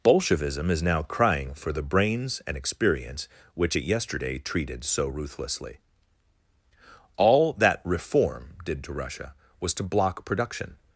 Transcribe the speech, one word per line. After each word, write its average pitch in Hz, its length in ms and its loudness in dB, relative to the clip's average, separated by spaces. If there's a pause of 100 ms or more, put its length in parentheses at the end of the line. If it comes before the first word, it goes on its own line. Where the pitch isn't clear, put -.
Bolshevism 80 680 4
is 80 100 2
now 82 220 2
crying 76 500 0
for - 180 -6
the 76 120 -4
brains 107 640 0
and 73 100 -6
experience 69 720 -2 (260)
which 85 220 0
it 73 80 0
yesterday 67 560 -4
treated 64 460 -6
so - 240 -2
ruthlessly. 67 720 -8 (1400)
All 139 380 6
that 101 280 4
"reform" 85 800 0
did 73 220 -6
to 73 80 -10
Russia 67 400 -8 (260)
was 90 160 -4
to - 80 -6
block 95 440 0
production. 101 500 -6 (200)